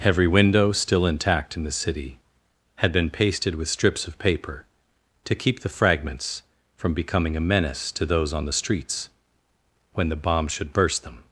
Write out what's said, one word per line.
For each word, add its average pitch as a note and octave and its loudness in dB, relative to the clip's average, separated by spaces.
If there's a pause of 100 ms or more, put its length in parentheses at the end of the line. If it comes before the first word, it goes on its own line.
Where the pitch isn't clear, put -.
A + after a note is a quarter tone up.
Every F2+ 4
window G2+ 6
still F#2 2
intact D#2+ 0
in E2 -6
the D2+ -4
city - -6 (540)
had F2+ 0
been E2+ 2
pasted G2 -2
with D#2 -6
strips - 0
of E2 -12
paper D2+ -2 (600)
to A#2 -2
keep B2+ -2
the - -8
fragments C#2+ 0 (340)
from F2 0
becoming E2 -2
a D#2+ -2
menace E2+ -2
to - -4
those D#2+ 0
on D2+ -4
the D2 -4
streets - -4 (840)
when F2 0
the D#2 -2
bomb D#2+ 0
should D2 -8
burst F#2 2
them. - -18